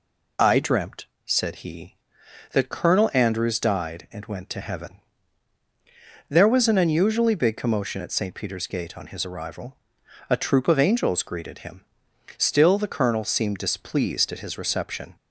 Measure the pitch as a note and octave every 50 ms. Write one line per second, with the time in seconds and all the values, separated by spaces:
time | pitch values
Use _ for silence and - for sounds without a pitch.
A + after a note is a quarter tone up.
0 | _ _ _ _ _ _ _ - A2 G#2+ A2 C#3 D3 - C3 G#2 E2+ G2+ - -
1 | - _ _ _ _ - - - - E2+ - - - E2+ E2 E2+ E2 F#2+ _ _
2 | _ _ _ _ _ - - - - _ - C3+ B2+ - - - - E3 F3+ G3
3 | A3 - - C3 B2 A2+ A2 A2+ A2+ A#2 A2+ - - A2+ G2+ F#2 E2 D#2+ E2 E2+
4 | - _ - G#2+ G2+ - G#2 F#2 F#2 _ - G#2 F#2 - F#2+ D#2+ E2 E2 - -
5 | _ _ _ _ _ _ _ _ _ _ _ _ _ _ _ _ _ _ _ -
6 | - - - - _ _ C#3 D#3+ G3 A3 A#3+ B3+ A3+ A#3 G#3+ G3 F3 E3 D3+ D#3
7 | F#3+ A3 G#3+ A3+ A#3 A#3 A3 E3 C3 A2+ A2 - - A#2+ A2+ G#2 G2 - - F#2+
8 | F2 F2 - - G#2 F#2 - - - F#2 F#2+ F#2 - - - F2+ F2 E2 - F2+
9 | E2 D#2 - E2 - F2+ F2+ E2+ D#2+ E2 E2 - E2+ C3+ - _ _ _ _ _
10 | _ _ - - - _ B2+ - - - - C3 B2+ - D#3+ C3+ C#3 F3+ A3+ A#3+
11 | - A2+ F2+ - - - F2+ E2+ E2 D#2+ D#2 - - - D#2+ F#2 _ _ _ _
12 | _ _ _ _ _ - - - - - - D3 D3+ F3 G3 G3+ G#3 G3 - -
13 | C3 A#2+ A2+ A2 G#2+ - - - A2+ G#2 G2+ - G2+ - - - _ - - D3
14 | B2 F#2+ C#2 - - - - - - F#2 - - F2+ - - G2 F2 - - -
15 | - D#2+ F2 _ _ _